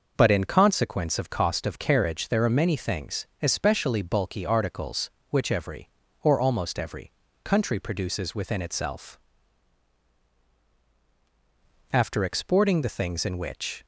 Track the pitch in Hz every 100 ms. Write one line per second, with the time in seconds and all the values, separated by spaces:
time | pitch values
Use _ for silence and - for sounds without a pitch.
0 | _ - 113 101 95 - 202 - - -
1 | 85 - 90 - 87 - 104 - - 139
2 | 87 82 - 113 117 123 175 147 - -
3 | 101 - - _ 143 - 208 214 139 110
4 | 87 107 92 107 85 113 98 - 67 -
5 | - _ _ 143 - 95 - 69 - _
6 | _ _ 156 143 131 117 87 - 82 76
7 | - _ _ _ - 208 - 101 - 98
8 | 92 - 92 110 95 101 87 - 76 65
9 | - - _ _ _ _ _ _ _ _
10 | _ _ _ _ _ _ _ _ _ _
11 | _ _ _ _ _ _ _ _ _ 127
12 | 120 113 92 - - 185 202 170 127 -
13 | 90 85 104 90 80 - - -